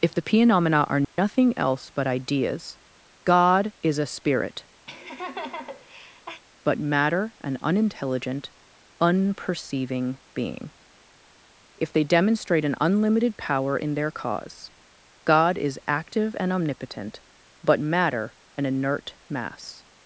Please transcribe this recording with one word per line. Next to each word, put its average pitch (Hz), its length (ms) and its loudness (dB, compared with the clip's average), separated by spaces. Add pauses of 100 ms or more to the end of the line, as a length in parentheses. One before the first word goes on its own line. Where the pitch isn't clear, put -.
If 170 140 0
the 170 80 -2
PHENOMENA 180 640 4
are 143 100 0
nothing 208 560 2
else 135 360 -2
but 135 160 -2
IDEAS; 131 720 -2 (440)
God 180 480 4 (120)
is 151 160 2
a 147 80 -2
SPIRIT, - 580 -2 (2000)
but - 140 0
Matter 151 640 0
an 135 180 -4
unintelligent, 139 920 -2 (480)
unperceiving 139 1200 -2 (160)
being. 104 340 -6 (1080)
If - 140 -4
they 156 120 2
demonstrate 170 600 2
an 143 140 0
unlimited 214 560 2
power 139 400 -2
in 147 200 -2
their 151 160 -2
cause; - 580 -8 (560)
God 165 320 4
is 135 300 -4
active 214 520 -2
and 185 140 0
omnipotent, 156 680 -4 (420)
but 147 160 4
Matter 151 560 0 (200)
an 139 120 -2
inert 135 480 -2 (120)
mass. - 560 -10 (220)